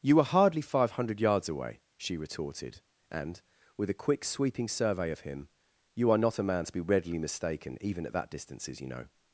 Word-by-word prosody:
"You 145 +2 +8
were 160 - +9
hardly 180 +2 +6
five 130 -5 +3
hundred 110 -2 -3
yards 105 -5 +4
away," 70 -7 -6
she 90 - -4
retorted. 70 -4 -8 0.3
"And," 85 +5 -7 0.4
with 105 0 -2
a - - +2
quick, 145 +5 0
sweeping 130 -3 0
survey 105 -7 0
of 80 - -6
him, 70 -1 -10 0.4
"you 120 -1 +3
are 110 - +8
not 115 0 +2
a - - +1
man 90 -4 0
to - - -8
be 90 - -4
readily 85 -2 +1
mistaken 70 -3 -4
even 100 -5 -4
at - - -10
that - - -3
distances, - - -9
you 65 - -10
know." 60 -1 -10
100 Hz, 205 wpm, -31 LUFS, 80-120 Hz, 0.4 s, were